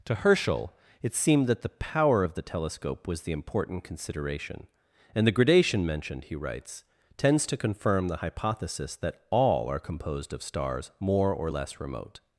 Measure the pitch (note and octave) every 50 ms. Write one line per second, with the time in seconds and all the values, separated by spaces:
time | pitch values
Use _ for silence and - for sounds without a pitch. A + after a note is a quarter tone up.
0 | _ - A#2+ - - G3+ G3 - - - D#2 A#1 A1 - _ _ _ _ _ _
1 | - A#2+ - - - E3 D3+ C#3+ C3 B2 A#2 - - A#2 _ _ - - - D#3
2 | D#3 D3 B2 G2+ F#2 E2 E2 E2 - - - F2 D#2+ D#2 - - - D2 C2+ -
3 | - F#2+ E2+ E2 - E2+ D#2+ D2+ - - - G#2+ - - F2+ F2+ - - E2+ -
4 | - - - D#2 C#2+ C#2+ C#2+ D2+ - - - - - _ _ _ _ _ _ _
5 | _ _ - A2 A2 A2+ G2 A#2+ B2 C3+ E3+ F3+ F3 - - G#2 F2 D#2+ D#2 D2+
6 | - - C#2+ C2 C2 - E2 D2 D2 C2+ A#1 C2 - - - - _ _ _ _
7 | _ _ - - - C#3 D3 D3+ - - D3 - - A2 G2+ - - A2+ G2 F#2+
8 | F#2 F2+ E2 - - E2 - - - A2 G#2+ - F2+ E2+ - - D2 - - _
9 | - E2+ - _ _ _ G2 A#2 C3+ A#2+ F2+ B1 A1+ B1 C#2 - - - E2 D2+
10 | - E2 D2 C#2+ D2 - D2+ C2+ - - - D#2+ C#2 C2 B1+ C2 - - _ _
11 | G2 F#2+ G2 G2 G2 G2 F2 C#2 D#2+ D#2+ D2 C#2+ C#2 - - - D2+ C#2 C2 A1
12 | G1+ - _ - _ _ _